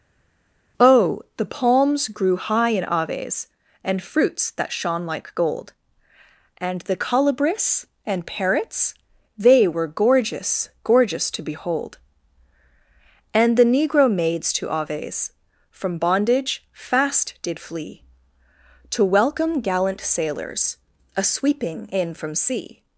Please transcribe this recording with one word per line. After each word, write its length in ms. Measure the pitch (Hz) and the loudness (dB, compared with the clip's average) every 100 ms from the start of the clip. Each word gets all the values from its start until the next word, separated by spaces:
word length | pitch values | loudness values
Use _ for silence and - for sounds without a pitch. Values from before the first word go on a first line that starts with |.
| _ _ _ _ _ _ _ _ | _ _ _ _ _ _ _ _
Oh, 420 | 254 262 175 - - - | 8 8 4 -2 -10 -8
the 80 | 214 | -8
palms 640 | - 240 254 277 294 - | -2 2 4 2 0 -4
grew 260 | 202 190 180 | -2 0 0
high 340 | - 214 233 | 0 0 0
in 160 | 214 175 | 0 -2
Aves, 560 | 170 160 - - - - _ _ _ | -2 -2 -6 -6 -8 -10 _ _ _
and 180 | - 190 | -4 -4
fruits 500 | - 302 247 - - | -2 0 0 -2 -8
that 220 | - - | -6 -6
shone 320 | - 175 170 170 | -4 -4 -4 -4
like 300 | 156 - - | -8 -8 -2
gold, 380 | 165 - - _ _ _ _ _ _ _ _ _ | -2 -2 -10 _ _ _ _ _ _ _ _ _
And 240 | 180 180 | -6 -6
the 160 | - 185 | -4 -4
colibris 880 | - 247 285 254 294 427 - - - _ - | 0 2 2 2 -2 -2 -4 -4 -8 _ -6
and 200 | 185 170 | -6 -6
parrots 680 | - 185 240 453 - - - _ _ _ - | -4 0 0 -4 -6 -8 -8 _ _ _ 2
they 300 | 214 262 190 | 6 6 6
were 200 | 165 160 | 0 -6
gorgeous 840 | 160 214 262 220 - - - - _ | 0 4 4 2 -6 -6 -6 -8 _
gorgeous 460 | - 247 226 156 - | 2 4 4 -2 -6
to 120 | - | -6
behold; 560 | 147 151 180 160 - - _ _ _ _ _ _ _ _ _ _ _ _ _ | -8 -8 -4 -4 -6 -14 _ _ _ _ _ _ _ _ _ _ _ _ _
And 220 | 214 233 233 | 2 4 6
the 80 | |
negro 480 | 240 254 302 302 262 | 6 6 4 4 4
maids 400 | 190 165 165 - | 4 0 -2 -4
to 160 | - - | -6 -4
Aves 640 | 160 151 151 - - - _ _ _ _ | -4 -4 -6 -8 -10 -12 _ _ _ _
from 260 | _ 185 170 | _ -6 -2
bondage 680 | 170 190 208 254 262 - _ | 0 2 2 2 0 -10 _
fast 640 | - - 254 277 277 - - | -20 -2 0 2 -2 -6 -8
did 160 | 180 165 | -8 -8
flee, 460 | - 165 165 208 _ _ _ _ _ _ _ _ _ | -8 -10 -10 -14 _ _ _ _ _ _ _ _ _
To 140 | - | 0
welcome 560 | 196 196 254 294 320 330 | 4 4 2 0 -2 -2
gallant 420 | 202 185 190 190 | -2 0 -2 -4
sailors, 760 | - - 156 139 - - - - _ _ _ - | -6 -4 -4 -4 -8 -6 -8 -8 _ _ _ -4
a 60 | |
sweeping 680 | 196 - 277 285 190 160 202 | -4 0 -2 -2 -6 -8 -6
in 260 | 196 170 160 | -4 -4 -6
from 180 | 156 | -8
sea. 480 | 151 - 247 - - _ | -6 -4 -6 -8 -20 _